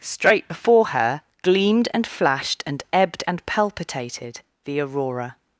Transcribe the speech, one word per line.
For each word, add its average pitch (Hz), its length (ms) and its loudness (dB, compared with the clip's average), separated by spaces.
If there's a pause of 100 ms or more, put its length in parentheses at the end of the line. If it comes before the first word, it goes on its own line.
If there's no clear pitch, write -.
Straight - 440 2
before 220 400 4
her 127 340 -2 (220)
gleamed 202 480 4
and 226 160 0
flashed - 560 -2
and 143 280 -6
ebbed 185 340 0
and 175 200 -4
palpitated 131 960 -6 (240)
the 143 160 -4
aurora. 131 560 -4 (220)